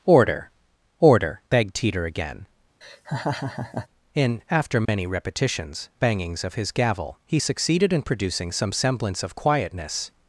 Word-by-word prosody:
"Order! - - +6 0.5
Order!" - - +7
begged 110 -7 +3
Teeter 95 -3 0
again, 80 - -7 1.7
in 120 -7 +1
after 150 -7 +2
many 105 -4 -1
repetitions, 90 - -3
bangings 95 -9 0
of 95 - -6
his 105 -4 -3
gavel, 120 -4 -1
he 155 - +1
succeeded 160 +7 +2
in 165 -5 +2
producing 90 -6 -3
some 100 +3 -1
semblance 115 -7 0
of 95 - -8
quietness. 95 - -1
110 Hz, 120 wpm, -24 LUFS, 90-130 Hz, 1.7 s, Order